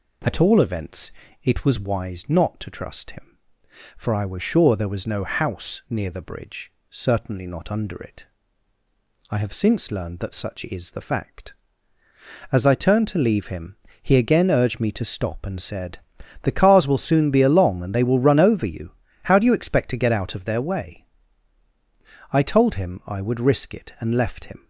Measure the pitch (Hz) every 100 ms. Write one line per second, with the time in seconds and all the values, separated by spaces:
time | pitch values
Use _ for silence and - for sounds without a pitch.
0 | _ _ 131 - 180 214 101 87 76 -
1 | - - - _ - 120 139 117 98 95
2 | 92 90 - 170 160 _ - - 87 -
3 | - - - _ _ _ _ - - -
4 | - 104 98 92 - 165 160 101 104 98
5 | 107 104 92 - 151 92 - - _ 113
6 | 98 90 85 - - - - _ _ -
7 | - 113 - 98 92 87 - 107 104 -
8 | - - - _ _ _ _ _ _ _
9 | _ _ _ 104 104 - 208 233 - 101
10 | 85 87 113 - 104 - - 95 87 -
11 | - 120 - - - - _ _ _ _
12 | _ _ - - - 131 131 131 - 214
13 | 214 175 117 107 - 90 82 - - _
14 | - 135 117 156 185 139 123 - 110 -
15 | - - 101 - 98 95 - 98 90 -
16 | _ _ - - - - 190 196 135 135
17 | - 160 151 135 135 170 151 90 90 113
18 | 123 131 135 147 190 214 98 80 87 _
19 | _ _ - 190 240 226 - - - 120
20 | 123 110 92 98 90 113 143 190 82 -
21 | _ _ _ _ _ _ _ _ _ _
22 | _ - - 139 143 220 233 98 90 90
23 | - 101 98 120 127 127 - - - -
24 | 113 120 113 - - -